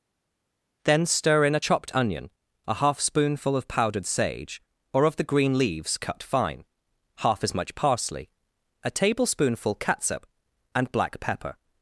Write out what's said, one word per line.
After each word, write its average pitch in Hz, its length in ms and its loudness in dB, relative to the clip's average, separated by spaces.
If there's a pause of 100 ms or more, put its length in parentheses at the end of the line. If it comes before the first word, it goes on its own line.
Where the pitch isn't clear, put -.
(840)
Then 156 200 4
stir 151 400 4
in 147 100 2
a 147 60 2
chopped - 360 -2
onion, 98 360 0 (380)
a 110 60 0
half 143 260 2
spoonful 147 560 0
of 127 100 -2
powdered 107 400 -2
sage, 73 560 -4 (320)
or 135 100 4
of 160 120 2
the - 140 -4
green 139 280 4
leaves 87 400 -2
cut - 240 -8
fine, 87 420 -2 (520)
half 113 260 0
as 110 120 -2
much 90 200 -4
parsley, 120 540 -2 (560)
a 127 60 -2
tablespoonful 151 840 0
catsup, - 500 -4 (480)
and 127 180 0
black 98 280 0
pepper. - 360 -6 (260)